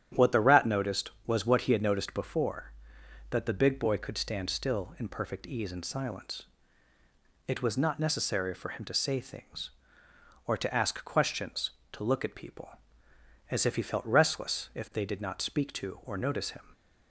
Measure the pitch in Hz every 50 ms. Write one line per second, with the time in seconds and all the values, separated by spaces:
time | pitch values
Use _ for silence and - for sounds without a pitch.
0 | _ _ - - 123 123 - 113 107 131 143 139 - 117 107 101 98 101 98 -
1 | - - - - - - 113 107 98 113 123 117 - - 120 101 104 104 101 98
2 | 95 - - 101 95 - - 160 143 104 - - - - - - - - - -
3 | - - - - - - - 120 - - 104 92 131 139 135 135 - 110 107 98
4 | - - 104 - - - 110 98 92 90 - - - 135 120 104 87 104 - -
5 | 120 101 - - 101 - 101 - - 90 139 117 107 90 90 90 85 - - 135
6 | 135 120 98 - - - - - - - _ _ _ _ _ _ _ _ _ _
7 | _ _ _ _ _ _ _ _ _ - 127 - 131 117 104 127 151 160 - -
8 | 156 156 - 147 - - - 98 92 92 - - - - - - 110 - - -
9 | - - 135 131 - - - - - _ - - - - - - _ _ - -
10 | - - - - - - - - - - 110 - - 104 - 123 110 - - -
11 | - - - 156 143 - - - 98 - - - - - - _ _ _ - -
12 | 107 113 - - - - - - - - - - - - - - - _ - -
13 | _ - - - - - - - - - 131 117 - 123 - - 101 - - 101
14 | - 113 110 143 156 - - - - - - - - - - - 110 - - 110
15 | 104 95 104 95 104 95 - - - - - 147 139 143 - - - 95 - -
16 | - - 104 95 104 143 131 104 - - - - - - - _ _ _ _ _
17 | _ _